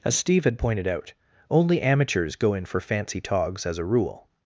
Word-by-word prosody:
As - - +2
Steve 180 +1 +3
had 115 - +2
pointed 110 -7 -2
out, 90 -2 -4 0.4
only 170 +2 +4
amateurs 130 - +2
go 110 -2 +2
in 95 -2 -5
for 90 - -3
fancy 105 +1 -4
togs 95 +4 -2
as 85 -1 -4
a 85 - -4
rule. 120 +7 -1
110 Hz, 200 wpm, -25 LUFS, 90-135 Hz, 0.4 s, only